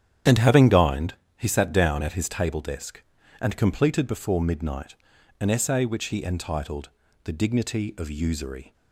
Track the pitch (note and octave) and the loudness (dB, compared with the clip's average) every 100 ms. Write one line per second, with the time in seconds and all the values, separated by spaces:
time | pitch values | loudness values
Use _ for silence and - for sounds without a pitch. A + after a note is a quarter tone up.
0 | _ _ D3 A2+ B2 C#3 B2+ F#2 D#2+ C#2 | _ _ 2 6 6 8 8 8 6 2
1 | E2+ - _ _ F#2+ - F#2 F2 E2+ D2 | -6 -8 _ _ -2 0 2 2 2 0
2 | D#2 E2+ D#2+ - E2+ D#2 D2 C#2 - - | -4 -6 -8 -4 -4 -4 -8 -10 -12 -20
3 | _ _ _ - G#2 - G#2 - D3+ D#3 | _ _ _ -6 -6 0 0 2 0 0
4 | C3 A2+ - F2+ E2+ D#2+ D#2+ C#2 - _ | -4 -6 -2 0 0 -2 -6 -8 -12 _
5 | _ _ _ _ G2+ A2+ - C3 B2 A2 | _ _ _ _ -2 -2 -2 -2 -2 -4
6 | - G#2+ F2 F2+ - D#2 D2 D2 - _ | -6 -6 -4 -6 -4 -6 -6 -10 -12 _
7 | _ _ - D#2 G#2+ A#2+ A2 A2 G#2 - | _ _ -12 -4 -2 -2 -2 -4 -6 -8
8 | D#2 D2+ E2 D2+ C#2 C2 - _ _ | -10 -4 -2 -2 -8 -12 -16 _ _